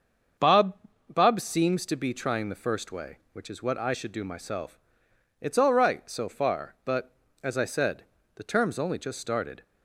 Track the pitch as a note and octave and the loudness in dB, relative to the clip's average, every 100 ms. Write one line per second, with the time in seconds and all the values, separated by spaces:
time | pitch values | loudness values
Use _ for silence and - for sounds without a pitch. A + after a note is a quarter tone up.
0 | _ _ _ _ C#3+ G3 G3 - - _ | _ _ _ _ 6 6 6 -2 -20 _
1 | _ - G3+ G#3+ - E3 E3+ F3+ - C#3+ | _ 4 4 4 -2 2 2 2 -2 -4
2 | C3+ A#2+ C#3 A2+ G#2 F#2+ B2 G#2+ - F#2 | -2 -2 -2 -2 -2 -4 -2 -4 -4 -10
3 | C#2+ C#2+ _ G#2 - G2+ A#2+ A2+ A#2+ B2+ | -10 -14 _ -16 -12 -6 -4 -2 -2 -4
4 | A2 G#2+ G2 F2 - G2+ D#2 _ _ _ | -6 -6 -6 -8 -6 -6 -6 _ _ _
5 | _ _ _ _ D3 A#3 C#4 B3 A#3+ G#2 | _ _ _ _ -2 2 4 4 4 2
6 | - - A2 - C#3 E2+ C#2+ _ - B2+ | -8 -6 -6 0 0 0 -6 _ -2 -2
7 | - _ _ _ C3+ B2 A2+ - B2+ E2 | -2 _ _ _ -4 -2 -2 0 0 -2
8 | - _ _ - - G#3+ G#3+ B2 E3+ C3 | -16 _ _ -16 -2 0 0 -2 -4 -4
9 | C3 B2+ - A#2 D2+ - _ _ | -6 -8 -4 -4 -4 -12 _ _